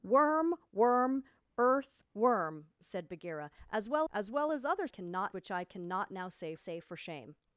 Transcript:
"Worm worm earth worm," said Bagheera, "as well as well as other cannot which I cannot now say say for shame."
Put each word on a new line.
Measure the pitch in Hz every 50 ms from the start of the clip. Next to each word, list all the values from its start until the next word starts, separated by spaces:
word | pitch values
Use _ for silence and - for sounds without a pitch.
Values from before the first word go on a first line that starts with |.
| -
"Worm | 185 226 269 302 294 311 311 320 339 349 - _ _
worm | - 190 233 240 247 247 254 262 269 269 262 - _ _ _ _ _
earth | - 240 247 262 277 269 - _ _ _ _ _
worm," | 202 226 247 240 196 165 156 156 151 151 160 _ _
said | - - - 180 170
Bagheera, | 143 185 160 - 175 160 151 147 147 _ - - -
"as | 196 220 202
well | 226 285 302 311 320
as | - 208 202 202
well | 240 285 302 311
as | 311 277 240
other | 285 359 381 370
cannot | 277 - - 185 175 175 185 196 - -
which | 185 - -
I | 190 180 180
cannot | _ - 190 175 175 185 190 - -
now | 185 185 180
say | 185 - - 180 160 160
say | 156 - 190 165
for | 170 - _ 180
shame." | 160 - - 160 143 117 131 156 _ _ _ _